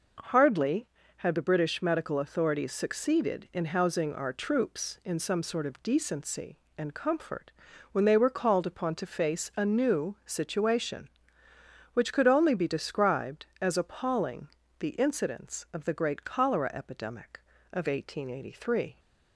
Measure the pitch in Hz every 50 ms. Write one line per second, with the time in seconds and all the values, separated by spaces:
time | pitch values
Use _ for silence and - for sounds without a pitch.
0 | _ _ _ - - - - 247 277 302 220 170 139 139 156 214 247 _ _ _
1 | _ _ _ - - 180 160 165 147 185 185 175 170 160 - - 185 170 165 165
2 | 160 - 151 139 143 - - 180 165 156 151 147 139 135 - - - - - -
3 | - 294 311 330 233 - - - - _ - 180 165 151 170 185 180 180 165 180
4 | 160 151 143 - 139 127 131 - - - 294 269 - - _ - - - - _
5 | _ - 175 165 - - 190 170 160 - - 165 147 143 131 - _ 220 254 311
6 | - - 180 143 143 - - 147 - - - _ _ _ _ - 156 147 - -
7 | - 302 330 311 - - - - _ - _ _ - - - - - _ - 196
8 | 202 208 214 214 233 262 247 - - 233 202 185 170 180 - - 185 165 156 -
9 | 196 - - - 170 151 160 170 - - _ - 208 208 214 233 262 254 202 147
10 | 147 190 202 _ _ - - - 156 - - 208 208 220 226 240 - - - -
11 | 143 - _ _ _ _ _ _ _ - - - - - - - - _ _ 247
12 | 233 - - 285 262 247 262 294 330 320 254 175 180 151 160 156 - - - -
13 | 208 196 165 131 117 127 143 _ - _ _ _ 190 185 160 180 170 - - -
14 | - 254 262 233 170 127 120 - 143 - _ _ _ _ _ _ - 156 - -
15 | 254 294 - - 208 151 120 - - - - - - _ - 165 - - 156 -
16 | 165 151 143 - _ - - - 254 277 240 170 135 - - 127 - - 131 -
17 | 107 107 120 104 - _ - - _ _ _ _ _ _ - 180 160 151 139 139
18 | - - - 156 139 127 123 139 120 - - - - 233 240 208 127 - - _
19 | _ _ _ _ _ _ _